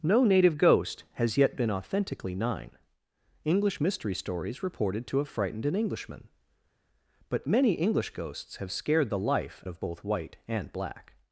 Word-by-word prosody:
No 210 +11 +5
native 185 -7 +6
ghost - - +5
has 115 -2 0
yet 140 -1 +5
been 120 -4 0
authentically 100 - -3
nine 95 - -3 0.7
English 195 +5 +2
Mystery 145 - -1
Stories 90 - -5
reported 110 - -2
to 135 - +1
have 145 - -1
frightened 110 -1 -3
an 145 - +1
Englishman; 215 +2 -4 1.0
but - - -2
many 250 -8 +4
English 190 +7 +1
ghosts - - -8
have 95 -2 -7
scared 150 +4 +1
the 100 - 0
life 95 - -1
of 85 -2 -9
both 85 0 -7
white - - -3
and - - -4
black. - - -8
135 Hz, 160 wpm, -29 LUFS, -, 1.0 s, native